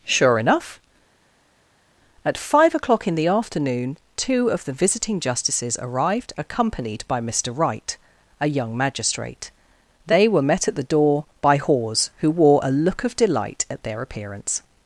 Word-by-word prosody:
Sure - - +4
enough, 325 - 0 1.4
at - - -1
five 315 +2 +5
o'clock 250 -9 +1
in 170 - -1
the 160 +2 +1
afternoon 145 - -2 0.2
two 250 -2 0
of - - -3
the 140 - -7
visiting 195 - 0
justices 125 -2 0
arrived, 130 - -2
accompanied 150 - -4
by 130 -3 -1
Mister 115 +1 -2
Wright, 135 -4 -3 0.4
a 145 - +1
young 125 -6 -3
magistrate. 115 - -3 0.5
They 200 +6 +6
were 175 -10 +2
met 165 +8 +1
at 215 - -1
the 145 - -4
door 150 +1 +2 0.2
by 145 -1 +6
Hawes, 120 -7 +1
who 155 - +1
wore 150 -3 +6
a 135 - -2
look 160 - 0
of 245 0 -3
delight 230 -3 0
at - - -10
their 110 +1 -7
appearance. 100 -5 -6
145 Hz, 155 wpm, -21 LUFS, 125-195 Hz, 1.4 s, They